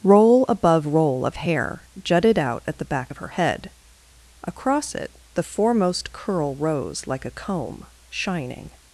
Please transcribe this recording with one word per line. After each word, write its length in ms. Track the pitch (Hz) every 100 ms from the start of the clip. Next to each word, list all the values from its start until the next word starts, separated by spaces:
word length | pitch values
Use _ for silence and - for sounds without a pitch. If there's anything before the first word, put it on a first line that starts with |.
Roll 420 | 190 202 220 247 262
above 380 | 175 170 165 147
roll 400 | 156 156 127 -
of 80 |
hair 480 | - 170 151 - - - -
jutted 360 | - 170 226 208
out 240 | 131 117
at 140 | - -
the 60 |
back 280 | - 143 123
of 80 | -
her 120 | 185
head; 440 | - 160 85 - _ _ _ _ _ _ _
across 500 | - - 262 285 -
it, 240 | - - - _
the 80 | -
foremost 680 | - - 220 240 180 180 -
curl 420 | - - 185 143
rose 540 | 135 156 151 90 - -
like 160 | 131
a 80 | 123
comb, 540 | - - 185 107 - - _ _
shining. 680 | - - 175 123 - - - _